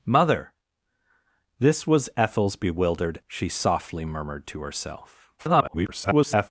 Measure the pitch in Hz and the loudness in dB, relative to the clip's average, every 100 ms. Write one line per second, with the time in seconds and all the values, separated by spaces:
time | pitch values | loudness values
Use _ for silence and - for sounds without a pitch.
0 | - 135 165 98 65 _ _ _ _ _ | 2 4 4 2 -2 _ _ _ _ _
1 | _ _ _ _ _ _ 135 156 - 156 | _ _ _ _ _ _ 2 2 2 2
2 | - - 110 - 101 - 95 82 90 85 | 2 0 0 2 0 0 -4 0 0 2
3 | 85 80 _ - 95 - 101 87 - 80 | -2 -4 _ -6 -6 -2 0 0 -4 -8
4 | 80 78 73 73 - 78 73 - 76 71 | -6 -6 -8 -10 -12 -10 -10 -10 -12 -14
5 | - _ _ _ 156 165 - 156 - - | -18 _ _ _ 2 2 2 -4 -6 -4
6 | - 147 143 107 - | 2 2 4 0 0